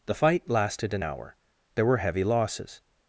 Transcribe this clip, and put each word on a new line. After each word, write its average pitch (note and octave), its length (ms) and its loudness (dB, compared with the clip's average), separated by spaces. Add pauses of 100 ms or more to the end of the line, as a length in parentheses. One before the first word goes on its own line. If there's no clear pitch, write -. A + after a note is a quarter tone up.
The G#2 100 -2
fight E3 340 2
lasted G#2 460 0
an F#2+ 100 -2
hour. C2+ 360 -8 (380)
There A2 100 2
were B2 140 4
heavy F#2 260 0
losses. - 560 -2 (280)